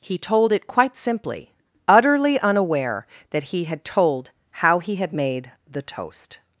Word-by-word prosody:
He 185 -3 -6
told 220 +4 +2
it 210 - 0
quite 255 +1 +2
simply, 235 -4 -6 0.3
utterly 285 -1 +6
unaware, 160 - 0 0.2
that 150 -1 -4
he 175 +4 -5
had 160 -2 -9
told 145 -10 0 0.2
how 170 0 +3
he 205 +4 -6
had 190 -4 -5
made 130 -4 -4 0.2
the 140 0 -9
toast. - - -11
180 Hz, 155 wpm, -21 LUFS, 145-220 Hz, 0.3 s, utterly